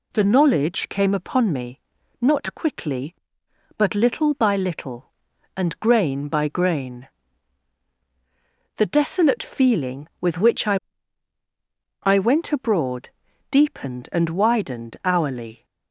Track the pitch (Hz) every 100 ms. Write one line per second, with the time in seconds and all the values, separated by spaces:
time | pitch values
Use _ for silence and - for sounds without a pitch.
0 | _ - 202 247 302 170 147 - - -
1 | 196 196 - 262 226 135 123 127 _ _
2 | _ _ 247 302 - - 330 - 156 131
3 | 147 _ _ _ _ _ _ - 208 208
4 | 240 - 302 285 214 202 185 165 135 123
5 | _ _ _ _ _ - 175 - 226 233
6 | 160 135 143 151 151 - 180 156 127 123
7 | 127 _ _ _ _ _ _ _ _ _
8 | _ _ _ _ _ _ _ - 196 294
9 | 285 - 311 - - - 262 208 127 135
10 | 151 _ 180 170 226 - 214 98 _ _
11 | _ _ _ _ _ _ _ _ _ _
12 | 196 196 196 302 - 277 - 196 131 127
13 | - _ _ _ _ 269 302 - 135 123
14 | - 175 165 170 208 233 160 120 117 -
15 | 185 180 147 127 113 113 _ _ _